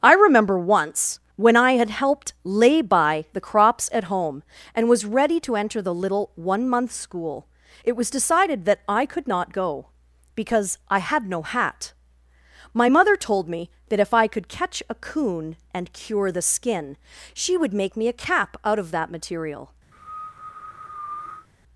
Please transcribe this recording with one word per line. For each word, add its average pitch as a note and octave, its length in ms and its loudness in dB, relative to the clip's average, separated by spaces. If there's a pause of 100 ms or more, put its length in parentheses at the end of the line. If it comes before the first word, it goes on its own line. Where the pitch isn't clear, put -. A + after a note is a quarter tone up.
I C4+ 100 8
remember B3 440 6
once, F3 600 0 (160)
when A3+ 200 4
I B3+ 180 6
had A#3 180 2
helped C#4 420 -2 (100)
"lay A#3 380 4
by" D#3+ 520 2
the F#3 80 -8
crops A3 500 2
at A3 140 -2
home E3 360 -4 (320)
and A#3 160 2
was A#3+ 160 4
ready C#4 360 0
to A#3+ 140 -4
enter G#3 240 -4
the F3 140 -4
little F#3+ 400 -2
one F#3+ 340 -2
month B3 240 -2
school, - 540 -10 (380)
it A#3 140 0
was A#3+ 120 -2
decided D4 560 0
that G3+ 220 2
I A3 180 0
could D4+ 220 -8
not F3+ 260 -4
go, E3+ 340 -4 (480)
because G#3+ 420 -2 (140)
I G3 80 2
had A3 280 -2
no F3+ 140 -4
hat. - 540 -6 (800)
My A#3+ 160 4
mother F#4 280 6
told G3 320 -2
me E3+ 220 -8 (180)
that G#3 120 0
if G3+ 120 2
I A3+ 140 4
could G#3+ 220 -6
catch - 420 -6
a A#3 60 -10
'coon E3+ 580 -6 (180)
and F3+ 200 -8
cure G3+ 400 -4
the F3 100 -4
skin, D#3+ 540 -4 (360)
she - 240 -2
would D4 160 0
make G3 240 -4
me A3+ 120 -2
a A#3+ 120 -6
cap D4+ 440 -2
out G#3+ 160 0
of E3+ 100 -10
that D#3+ 220 -4
material. D#3 640 -10 (2000)